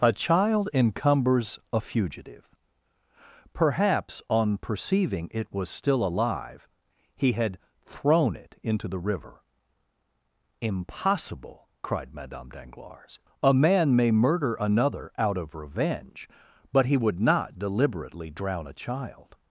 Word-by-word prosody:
A 120 - +8
child 200 - +2
encumbers 130 -1 +2
a 115 - +2
fugitive; 100 - -5 1.0
perhaps, - - +1
on 110 -2 +2
perceiving 110 - -1
it 110 -1 -6
was 95 -2 -3
still 135 -4 0
alive, 90 -2 -3 0.5
he 130 -3 +2
had 110 -6 -2 0.3
thrown 145 - +2
it - - -19
into 110 -3 -2
the 95 +1 -5
river." 95 +1 -5 1.2
"Impossible!" 100 - -3
cried 65 +4 -5
Madame 65 -3 -12
Danglars: 60 0 -17 0.2
"a 135 - +7
man 155 0 +5
may 120 -1 +5
murder 125 +3 +3
another 105 +7 0
out 105 -3 +1
of 80 -4 -7
revenge, 75 -2 -5 0.5
but 135 -2 +5
he 140 +1 +4
would 110 -7 0
not 105 -4 +2
deliberately 95 - -2
drown 95 0 -5
a 70 - -13
child." 125 - -9
110 Hz, 120 wpm, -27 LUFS, 95-135 Hz, 1.2 s, A